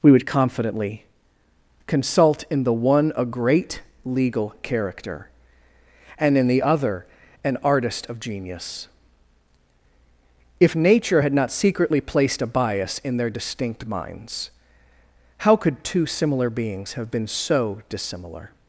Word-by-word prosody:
We 150 -4 +10
would 130 -1 +7
confidently 110 -5 -1 0.8
consult 150 +2 +3
in 145 -5 0
the 120 -2 +2
one 140 +6 +3
a 125 - 0
great 125 +8 0 0.2
legal 125 -5 -2
character, 105 -6 -5 0.9
and 145 -2 +3
in 130 -2 +4
the 125 +2 +3
other 135 - 0 0.4
an 135 -3 -1
artist 135 -8 +1
of 120 -1 -10
genius. 95 -6 -9 1.7
If 175 -1 +6
nature 185 -1 +5
had 145 -1 0
not 135 -4 +2
secretly 175 -7 +2
placed 135 -2 0
a - - 0
bias 110 -6 -1
in 130 -3 -4
their 120 -1 -1
distinct 115 +1 -6
minds, 95 - -7 0.9
how 215 +1 +6
could 165 - -2
two 175 -4 0
similar 135 -7 0
beings 105 -5 -6
have 115 -1 -8
been 115 -2 -3
so 115 - 0
dissimilar? 90 -5 -9
125 Hz, 130 wpm, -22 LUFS, 110-145 Hz, 1.7 s, We